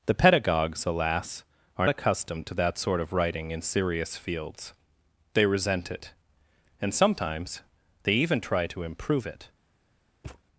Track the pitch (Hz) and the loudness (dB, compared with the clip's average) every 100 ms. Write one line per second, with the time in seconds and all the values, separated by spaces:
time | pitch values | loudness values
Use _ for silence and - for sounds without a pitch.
0 | - 110 185 170 98 80 82 - - 82 | 0 6 6 6 2 2 0 -2 -4 0
1 | 80 85 - - _ _ _ - 92 - | 0 -2 -4 -14 _ _ _ -2 0 2
2 | 113 95 - 80 - 92 87 - - 90 | 0 0 -4 -8 -6 0 0 0 -2 0
3 | 80 92 85 80 80 82 - 101 92 82 | 0 0 0 -2 -6 -6 -2 0 0 -2
4 | 80 - - 82 76 - - - _ _ | -4 -8 -6 -6 -6 -12 -18 -18 _ _
5 | _ _ _ 110 101 98 95 92 87 90 | _ _ _ 4 4 4 0 -2 -4 -10
6 | - _ _ _ _ _ _ _ - - | -12 _ _ _ _ _ _ _ -4 4
7 | 202 202 82 78 92 - _ _ _ _ | 2 2 -4 -4 -8 -12 _ _ _ _
8 | - 107 165 139 - 92 85 - 82 78 | 0 2 2 0 0 -2 0 -4 -8 -8
9 | - 147 90 - - _ _ _ _ _ | -2 -2 -2 -12 -20 _ _ _ _ _
10 | _ _ - - _ | _ _ -16 -16 _